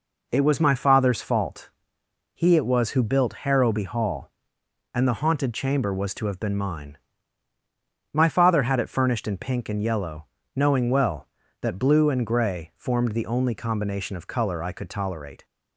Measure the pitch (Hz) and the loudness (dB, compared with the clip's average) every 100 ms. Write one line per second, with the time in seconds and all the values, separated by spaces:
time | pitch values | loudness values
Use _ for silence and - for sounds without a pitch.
0 | _ _ _ 131 143 139 156 135 143 135 | _ _ _ 0 2 2 2 2 4 6
1 | 127 117 - 117 85 - - _ _ _ | 4 0 0 0 0 -8 -20 _ _ _
2 | _ _ _ _ 175 165 120 123 117 131 | _ _ _ _ 4 4 4 0 2 0
3 | 110 135 120 - 139 135 123 107 92 120 | 2 2 0 -2 0 2 2 0 -2 -2
4 | 107 71 - _ _ _ _ _ _ 120 | -2 -4 -10 _ _ _ _ _ _ 0
5 | 131 113 156 156 127 - 135 139 104 95 | 0 0 0 0 -2 -2 -2 0 0 -2
6 | 98 - 104 92 104 101 98 80 73 73 | -4 -2 -4 -2 -2 -2 -2 -4 -10 -16
7 | _ _ _ _ _ _ _ _ _ _ | _ _ _ _ _ _ _ _ _ _
8 | _ 151 160 - 175 151 123 131 - - | _ 0 2 4 4 4 2 0 -2 0
9 | 127 117 - 95 - 123 113 104 107 113 | 0 0 -4 -6 -4 -4 -2 -2 0 -2
10 | 87 78 - _ _ 131 143 135 120 135 | -4 -8 -14 _ _ 0 2 2 2 2
11 | 117 76 - _ _ _ 117 95 131 151 | 0 -2 -12 _ _ _ -6 0 2 4
12 | 151 131 110 120 110 87 80 _ - 123 | 4 0 0 0 0 -2 -8 _ -2 0
13 | 120 107 104 123 127 113 117 107 101 101 | 0 -2 -2 -2 -2 -2 -4 -2 -2 -4
14 | - 92 - - 107 85 87 - 90 107 | -6 -8 -6 -4 -2 -2 -6 -8 -8 -6
15 | 98 82 71 69 _ _ _ | -6 -6 -10 -16 _ _ _